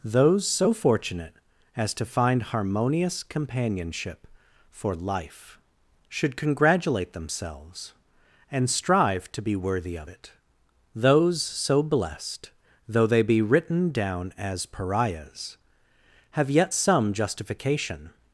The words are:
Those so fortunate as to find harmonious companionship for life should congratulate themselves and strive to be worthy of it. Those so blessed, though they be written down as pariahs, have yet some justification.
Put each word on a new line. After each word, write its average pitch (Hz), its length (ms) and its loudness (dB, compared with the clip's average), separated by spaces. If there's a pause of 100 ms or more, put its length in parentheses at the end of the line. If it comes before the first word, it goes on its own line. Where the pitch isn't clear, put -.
Those 143 440 4
so - 260 2
fortunate 95 640 0 (420)
as 110 180 -2
to 117 100 -4
find 123 380 0
harmonious 120 760 -2
companionship 110 1040 -6 (440)
for 98 240 -4
life 87 640 -8 (500)
should 139 260 -4
congratulate 151 800 2
themselves 80 800 -12 (560)
and 127 200 0
strive 127 640 2
to - 100 -8
be 104 140 -2
worthy 92 400 -4
of 78 160 -14
it. - 260 -20 (600)
Those 147 480 4
so - 400 0
blessed, 113 680 -4 (360)
though 113 200 4
they 113 160 4
be 110 180 4
written 165 500 2
down 95 460 -4
as 95 300 -6
pariahs, 95 920 -4 (760)
have 139 200 -2
yet 175 240 4
some 123 400 2
justification. 104 1000 -4 (220)